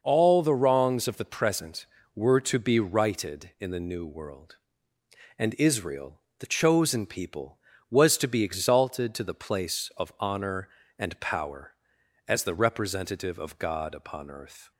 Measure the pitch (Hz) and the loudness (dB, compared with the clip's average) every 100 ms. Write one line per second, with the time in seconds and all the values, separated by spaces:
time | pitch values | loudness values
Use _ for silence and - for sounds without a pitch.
0 | 139 147 175 180 151 135 131 131 127 127 | 2 4 6 6 4 4 4 6 4 2
1 | 127 - 110 - 110 98 80 - - _ | -2 -6 -10 -2 0 0 -8 -14 -18 _
2 | _ - 113 131 - 127 110 113 98 107 | _ -2 4 4 2 -2 2 2 4 2
3 | 107 95 82 73 - _ 92 90 87 87 | 2 -2 -8 -10 -16 _ -6 -6 -6 -6
4 | 82 78 76 69 80 - _ _ _ _ | -8 -12 -14 -16 -20 -20 _ _ _ _
5 | _ - - - 110 - 151 127 82 69 | _ -20 -20 -4 -4 2 2 2 -6 -8
6 | 69 76 _ _ - - 160 165 156 120 | -12 -16 _ _ -8 2 4 4 2 0
7 | 101 - 87 76 67 _ _ _ _ 123 | -4 -8 -8 -8 -12 _ _ _ _ 6
8 | 156 - 135 120 101 98 - 127 131 - | 6 4 0 0 0 0 4 4 4 -2
9 | 120 113 98 85 - 101 87 - - - | -4 -4 -8 -8 -4 -4 -2 -6 -8 -8
10 | 92 - 101 98 98 95 95 _ _ - | -10 -4 -4 -4 -4 -6 -10 _ _ -10
11 | 101 - - 87 76 69 73 _ _ _ | -10 -8 -4 -4 -4 -10 -18 _ _ _
12 | _ _ - 110 - 87 113 - 104 95 | _ _ -4 -2 -2 2 0 2 -6 -6
13 | 90 95 92 85 78 - 85 80 78 71 | -6 -6 -6 -6 -10 -8 -6 -4 -6 -10
14 | - 78 71 71 69 - - | -14 -14 -14 -16 -18 -20 -20